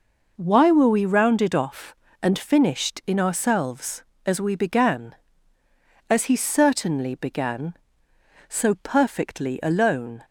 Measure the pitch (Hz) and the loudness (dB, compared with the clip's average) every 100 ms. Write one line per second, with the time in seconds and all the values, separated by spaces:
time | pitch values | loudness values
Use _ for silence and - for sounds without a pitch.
0 | _ _ _ - 175 214 330 311 254 214 | _ _ _ -8 2 4 6 6 4 2
1 | 196 202 226 220 202 170 135 - - _ | 2 2 2 2 2 0 -2 -10 -20 _
2 | _ _ 185 190 - 302 220 131 - - | _ _ -2 -2 2 2 4 0 -8 -8
3 | - 190 185 175 247 214 131 123 - - | -4 -2 -2 -2 -2 0 -2 -8 -12 -12
4 | _ _ - 185 202 196 190 226 247 127 | _ _ -6 -4 -4 -4 -2 2 2 0
5 | 117 - _ _ _ _ _ _ _ _ | -10 -20 _ _ _ _ _ _ _ _
6 | _ 226 - 254 - - 302 - 175 143 | _ -2 0 -2 0 2 2 2 -2 -4
7 | 127 127 135 - 131 117 160 - _ _ | -4 -6 -6 -4 -4 -4 -8 -12 _ _
8 | _ _ _ _ _ - 220 202 - 277 | _ _ _ _ _ -2 -2 -2 0 0
9 | 262 - - - 135 131 156 175 226 139 | 0 -2 -8 -6 -6 -4 -2 0 0 0
10 | 117 117 - | -6 -14 -18